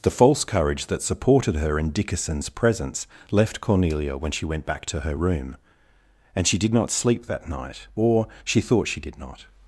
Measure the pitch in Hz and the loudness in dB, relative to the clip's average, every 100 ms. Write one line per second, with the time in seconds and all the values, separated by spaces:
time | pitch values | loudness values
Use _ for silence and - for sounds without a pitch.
0 | - - 127 147 - 101 76 71 - 87 | -2 6 6 6 0 0 2 0 -4 -6
1 | - 92 - 135 - 78 76 76 80 78 | -4 -2 4 4 2 -2 0 0 0 -2
2 | 104 95 - 76 - - 117 110 67 - | -4 -4 -4 -6 -6 0 0 0 -6 -8
3 | - - - 101 110 - - 98 87 76 | -12 -18 -2 2 2 -2 0 2 4 0
4 | 73 67 78 - 80 78 73 76 - 76 | -2 -4 -4 -4 -4 -4 -4 -6 -6 -6
5 | 76 73 90 82 65 64 _ _ _ _ | -4 0 0 0 -4 -12 _ _ _ _
6 | _ _ _ 98 90 95 107 117 80 - | _ _ _ -2 0 0 2 2 0 0
7 | 120 117 - 78 82 69 64 - - - | 0 0 -2 -8 -8 -10 -10 -16 -12 0
8 | 120 113 110 - - 117 - 113 - - | 2 2 0 -8 0 0 4 2 2 -6
9 | 73 - 65 - - _ | -10 -14 -16 -16 -20 _